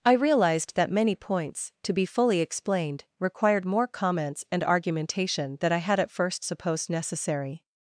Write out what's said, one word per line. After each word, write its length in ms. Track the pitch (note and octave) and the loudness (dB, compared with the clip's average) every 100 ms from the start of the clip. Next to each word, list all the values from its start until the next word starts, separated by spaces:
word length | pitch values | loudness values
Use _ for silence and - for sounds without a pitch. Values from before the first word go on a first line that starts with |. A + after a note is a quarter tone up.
I 100 | A#3+ | 4
realized 600 | B3 C#4+ C#4+ F3 D#3+ - | 4 4 4 4 2 0
that 140 | - F3 | 0 2
many 260 | G3 A3 | 2 2
points, 560 | F#3+ - F#3+ D3+ - - _ | 0 -2 -2 -2 -8 -12 _
to 100 | - | -2
be 140 | F#3+ F#3 | 0 0
fully 320 | - B3 F3+ | 2 2 2
explained, 640 | D#3+ - - F#3+ D#3 C#3+ _ _ | 0 -4 -2 -2 -2 -6 _ _
required 460 | F#3 - G#3+ G#3 | -6 0 2 2
more 200 | F#3 G3+ | 0 0
comments 580 | A#3+ - F#3 F3 D3 D3 - | -2 -2 -2 0 -4 -8 -6
and 120 | F3+ | -2
argumentation 960 | - F3 E3+ D#3+ D#3 - F#3 - C#3 C#3 | 2 2 2 -4 -4 -4 -2 -4 -6 -2
than 100 | E3+ | 0
I 60 | E3+ | 0
had 220 | F3 G3+ | 0 0
at 100 | E3+ | 0
first 340 | - F3+ - | -2 -2 -2
supposed 460 | - E3 F3 D#3+ - | -8 -4 -4 -4 -2
necessary. 760 | E3 E3 E3 - D3 C3+ D#3 _ _ | -4 -4 -6 -2 -4 -4 -10 _ _